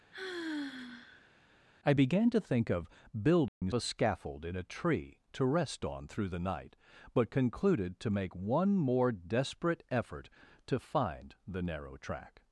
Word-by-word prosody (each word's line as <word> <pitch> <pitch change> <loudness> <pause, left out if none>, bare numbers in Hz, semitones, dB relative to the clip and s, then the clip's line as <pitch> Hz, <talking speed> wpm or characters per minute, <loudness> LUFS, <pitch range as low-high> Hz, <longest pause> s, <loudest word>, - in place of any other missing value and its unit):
I 145 - +7
began 160 - +6
to 225 -3 +4
think 125 - +1
of 85 -2 -1 0.3
building 140 - +4
a 120 - +3
scaffold 70 -7 -1
in 85 +2 -6
a 90 - -5
tree 70 -4 -2
to 135 - +1
rest 150 +1 +1
on 70 +1 -7
through 100 +3 -3
the 90 -1 -5
night, 85 -7 -5 0.4
but 120 -4 +3
concluded 125 - +2
to 115 - -2
make 95 -3 -1
one 155 - +3
more 125 -6 +4
desperate 125 - -1
effort 120 -3 -3 0.4
to - - 0
find 70 - -2
the 95 0 -5
narrow 75 -6 -6
track. - - -10
110 Hz, 145 wpm, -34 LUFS, 90-140 Hz, 0.4 s, I